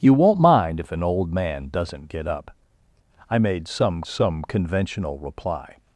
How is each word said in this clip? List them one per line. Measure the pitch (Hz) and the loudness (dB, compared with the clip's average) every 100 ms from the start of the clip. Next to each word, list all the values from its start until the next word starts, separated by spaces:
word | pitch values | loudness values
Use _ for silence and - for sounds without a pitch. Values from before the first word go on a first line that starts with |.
"You | 135 | 8
won't | 135 151 196 | 8 6 6
mind | 170 139 82 82 | 6 6 2 -6
if | 80 | -6
an | 82 | -4
old | 87 90 85 | -2 0 -2
man | 90 87 71 69 | -2 -4 -6 -6
doesn't | 90 87 71 76 | -6 -6 -8 -12
get | 82 78 | -10 -6
up." | 76 - _ _ _ _ _ _ _ _ | -8 -10 _ _ _ _ _ _ _ _
I | 117 | 0
made | 107 90 80 | 2 0 -6
some | - 117 85 - | -2 -2 -2 -8
some | - 104 80 | -2 0 -2
conventional | - 107 87 95 95 - 82 71 | -4 -4 0 -2 -2 -4 -6 -8
reply. | 71 - 92 78 - - _ | -12 -8 -6 -6 -10 -20 _